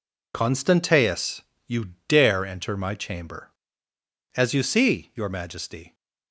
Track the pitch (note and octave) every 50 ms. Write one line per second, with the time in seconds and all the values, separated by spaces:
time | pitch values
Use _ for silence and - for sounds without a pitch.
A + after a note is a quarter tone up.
0 | _ _ _ _ _ _ - - A2+ A#2+ C3 - - - F3+ F3 F3 - E3+ D3
1 | A#2+ G2 F2 - - - - - _ _ _ _ _ - A#2+ A#2 G#2+ F#2 F2 _
2 | _ - D3+ D3+ C#3 A2+ G2 F#2+ F#2+ F#2+ F#2+ F#2 - - G#2 G2 F#2+ F#2+ G#2+ -
3 | - - G2 E2+ E2+ E2 - - - _ _ _ _ _ _ _ _ _ _ _
4 | _ _ _ _ _ _ _ - B2+ A#2+ C3+ C#3 C3 - - A3 C4 B3 D3 F2
5 | - _ _ - G#2+ F#2+ F#2+ F2+ F2 F2 - F#2 - - - E2 E2 E2 _ _
6 | _ _ _ _ _ _